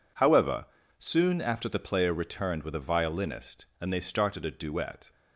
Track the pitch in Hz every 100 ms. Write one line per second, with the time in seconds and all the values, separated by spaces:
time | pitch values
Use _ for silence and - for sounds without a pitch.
0 | _ - 139 151 69 60 - _ _ _
1 | - 165 180 175 - 117 113 98 - 95
2 | 90 82 85 - 95 80 76 76 69 85
3 | 82 85 92 55 - - - _ 92 92
4 | - - 101 90 78 - 78 80 - -
5 | - _ _